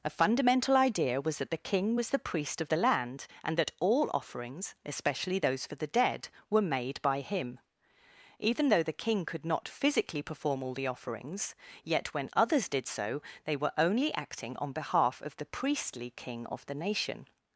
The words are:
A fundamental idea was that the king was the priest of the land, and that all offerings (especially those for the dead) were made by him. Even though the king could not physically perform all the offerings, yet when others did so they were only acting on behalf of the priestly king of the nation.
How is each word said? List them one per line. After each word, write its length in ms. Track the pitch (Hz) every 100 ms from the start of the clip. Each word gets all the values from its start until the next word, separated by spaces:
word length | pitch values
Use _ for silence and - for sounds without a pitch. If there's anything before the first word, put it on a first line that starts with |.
A 60 | 151
fundamental 640 | - 170 240 247 254 240
idea 460 | 269 262 196 135 127
was 160 | 151 151
that 140 | -
the 180 | 160 -
king 260 | 190 208
was 160 | 240 233
the 140 | 269
priest 380 | - 165 147 -
of 80 | 156
the 100 | 160
land, 480 | 233 165 123 135 - -
and 140 | - 160
that 140 | 156 _
all 300 | 185 254 311
offerings 640 | 139 - 123 120 147 - -
(especially 540 | - - 143 143 - 185
those 260 | 139 131
for 100 | -
the 120 | 143 151
dead) 420 | 240 208 123 - - _
were 100 | 214
made 400 | 190 135 123 -
by 200 | 139 135
him. 380 | 135 196 123 127 _ _ _ _ - - - _
Even 300 | 220 233 285
though 140 | 190
the 100 | 160
king 320 | - 226 214
could 180 | 160 160
not 240 | 156 160 -
physically 540 | - 285 269 - 151
perform 420 | - 147 151 135
all 120 | 131
the 120 | 127 135
offerings, 680 | 127 - 113 120 196 - - - -
yet 300 | 165 156 -
when 160 | 151 135
others 340 | - 226 285 -
did 160 | 135
so 380 | - - 104 139 - -
they 120 | - 143
were 160 | 143
only 380 | - 170 220 302
acting 420 | - 147 - 117 131
on 140 | 143
behalf 520 | 135 143 170 127 -
of 120 | 147 -
the 120 | 147
priestly 600 | - 269 285 - 120 120
king 340 | - - 120
of 180 | 117 123 -
the 80 |
nation. 520 | 143 180 208 - 117 135 _ _